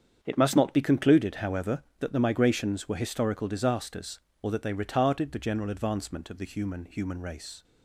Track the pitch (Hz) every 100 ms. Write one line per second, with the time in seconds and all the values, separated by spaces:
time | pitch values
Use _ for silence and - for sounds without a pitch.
0 | _ _ - 127 135 147 123 143 - 135
1 | 135 156 98 - 101 95 92 135 _ _
2 | 135 135 117 113 123 117 104 101 - 90
3 | 110 - 110 101 104 101 123 117 - -
4 | 85 - _ _ 107 110 110 101 104 131
5 | 135 139 147 113 113 107 104 98 110 104
6 | - 82 - 92 95 104 101 90 87 -
7 | 95 90 90 80 - - _ _